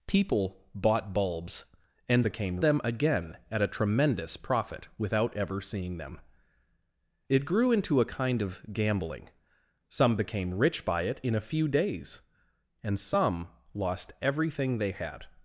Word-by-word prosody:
People 95 - +1
bought 105 0 +1
bulbs 85 -4 -1 0.4
and 120 -2 +5
became 105 -5 -2
them 150 -1 +5
again 115 - 0
at 110 -1 -1
a 100 - +4
tremendous 110 - +1
profit - - -2
without 110 +2 0
ever 100 -1 -2
seeing 95 -3 -3
them. 80 - -11 1.1
It 135 +1 +4
grew 230 - +3
into 180 - +4
a - - +5
kind 125 -2 -1
of 95 -2 -4
gambling. 105 -5 -2 0.6
Some 120 -2 +4
became 100 -4 -3
rich 155 +8 +2
by 85 -1 +1
it - - -3
in 120 -3 0
a 110 - +1
few 155 +8 0
days, 145 +1 0 0.6
and 100 -1 0
some 95 - +2 0.2
lost 90 -3 -3
everything 140 -3 0
they 100 -2 0
had. - - -8
110 Hz, 145 wpm, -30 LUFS, 95-135 Hz, 1.1 s, and